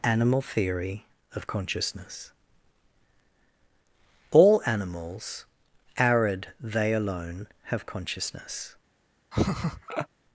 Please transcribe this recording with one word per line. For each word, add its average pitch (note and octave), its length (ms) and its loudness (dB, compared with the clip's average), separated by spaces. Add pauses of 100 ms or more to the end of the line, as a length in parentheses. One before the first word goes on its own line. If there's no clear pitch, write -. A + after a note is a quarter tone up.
Animal A#2+ 380 4
theory F#2 640 -2 (300)
of - 100 -8
consciousness. - 840 -6 (2000)
All G3+ 340 8
animals, F#2 800 -4 (520)
arid A2+ 640 2
they A2 320 0
alone, F#2+ 560 -2 (140)
have - 220 -6
consciousness. - 920 -10 (1600)